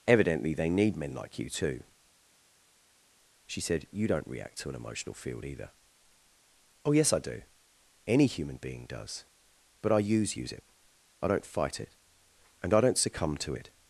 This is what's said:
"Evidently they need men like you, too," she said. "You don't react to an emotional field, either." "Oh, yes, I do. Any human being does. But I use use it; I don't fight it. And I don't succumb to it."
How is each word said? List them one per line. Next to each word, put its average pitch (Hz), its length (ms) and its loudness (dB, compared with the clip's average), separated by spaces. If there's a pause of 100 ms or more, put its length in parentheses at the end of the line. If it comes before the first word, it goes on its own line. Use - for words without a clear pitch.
"Evidently 85 460 6
they 82 160 0
need 95 280 2
men 71 160 -6
like - 240 -10
you, 60 120 -6
too," 65 340 -4 (1600)
she - 140 -8
said. 82 320 -2
"You 107 160 -2
don't 82 200 -2
react 58 320 -10
to 71 100 -8
an 67 60 -8
emotional 57 380 -10
field, 60 320 -10
either." 67 280 -12 (1120)
"Oh, 147 60 4
yes, 151 200 6
I 87 60 2
do. 65 240 -8 (640)
Any 131 200 6
human 71 300 -4
being 64 300 -10
does. 55 380 -12 (580)
But 107 100 2
I 107 80 6
use 107 360 2
use - 160 -8
it; - 120 -16 (580)
I 85 60 0
don't 98 180 0
fight - 340 -4
it. - 140 -12 (680)
And 90 120 2
I 110 80 8
don't 123 160 4
succumb 76 400 0
to 73 160 -6
it." - 180 -8 (200)